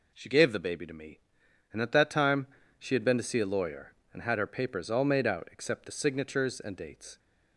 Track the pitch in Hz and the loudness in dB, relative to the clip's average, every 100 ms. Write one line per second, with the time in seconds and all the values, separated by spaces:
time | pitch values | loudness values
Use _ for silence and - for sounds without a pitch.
0 | _ - 117 135 156 107 90 82 82 80 | _ -18 2 6 6 4 -4 -4 -8 -12
1 | 78 - _ _ _ _ _ 107 117 151 | -16 -20 _ _ _ _ _ -6 4 4
2 | 151 156 143 139 135 - _ _ - 127 | 4 4 4 2 -2 -16 _ _ -2 2
3 | 110 123 110 120 98 98 87 69 - _ | 4 2 0 -2 0 0 -2 -6 -16 _
4 | _ 92 104 113 101 - 127 92 87 113 | _ -8 -2 -2 -2 -2 -4 -4 -2 0
5 | 143 139 113 90 - - - 113 - - | 2 2 0 -2 -8 -12 -8 -6 -8 -4
6 | 147 131 131 139 131 - 107 90 80 - | -2 -2 -4 -2 -2 -4 -12 -10 -12 -14
7 | - - _ _ _ | -20 -20 _ _ _